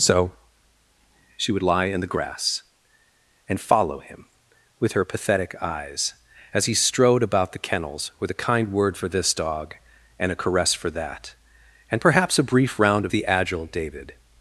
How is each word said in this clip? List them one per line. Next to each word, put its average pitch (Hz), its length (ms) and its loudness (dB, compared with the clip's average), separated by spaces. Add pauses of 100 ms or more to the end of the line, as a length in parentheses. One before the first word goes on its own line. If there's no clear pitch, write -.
So 90 300 4 (1040)
she - 140 -4
would 95 100 0
lie 92 240 4
in 95 160 -2
the 92 60 -6
grass - 560 -4 (840)
and 95 140 -2
follow 82 380 2
him - 280 -20 (520)
with 113 140 0
her 95 120 2
pathetic - 560 -2
eyes 73 540 -6 (400)
as 104 120 0
he 113 80 -2
strode 123 480 4
about 98 280 0
the - 80 -12
kennels 78 640 -6
with 98 100 -4
a - 40 -4
kind 113 360 0
word 98 260 0
for 92 120 -6
this 90 260 0
dog 78 400 -6 (420)
and 90 140 0
a 87 60 -4
caress 90 360 2
for - 180 -4
that, 78 440 -10 (560)
and 113 100 -2
perhaps 175 380 4
a 143 60 2
brief 127 340 2
round 104 260 6
of 92 80 -2
the 104 160 0
agile 92 400 0
David. 73 480 -8 (280)